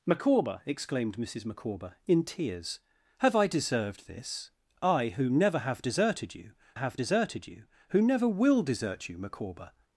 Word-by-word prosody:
'Micawber!' 210 - +3
exclaimed 130 -7 -3
Missus 115 0 -6
Micawber, 105 -4 -8
in 170 -2 +5
tears. 90 - -6 0.4
'Have 260 -3 +5
I 210 -1 +7
deserved 130 - -1
this! - - -8 0.3
I, 175 -10 +3
who 130 +2 -1
never 160 +6 +4
have 130 -1 -4
deserted 200 - 0
you - - -17 0.2
have - - -4
deserted - - 0
you; - - -18 0.3
who 190 - +5
never 245 +1 +4
WILL 235 +3 +5
desert 110 - -4
you, 90 - -13
Micawber! 100 -1 -10
140 Hz, 150 wpm, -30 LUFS, -, 0.4 s, I